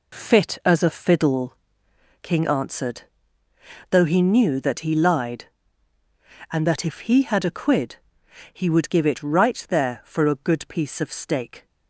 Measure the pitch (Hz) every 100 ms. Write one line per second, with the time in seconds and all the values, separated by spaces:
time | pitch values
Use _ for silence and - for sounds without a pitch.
0 | _ - - 220 - - 185 170 165 -
1 | - 175 151 131 127 _ _ _ _ _
2 | _ _ - 165 160 139 139 - 127 120
3 | - _ _ _ _ _ - - - 185
4 | 165 185 180 226 202 135 139 123 156 156
5 | 175 156 120 120 - _ _ _ _ _
6 | _ _ _ - - 160 160 156 165 -
7 | - 254 262 202 180 - - 226 120 -
8 | _ _ _ - - - 180 160 156 170
9 | 151 131 147 160 233 - - 170 131 120
10 | _ - 151 135 - 160 - - 147 -
11 | 160 - - 147 117 - _ _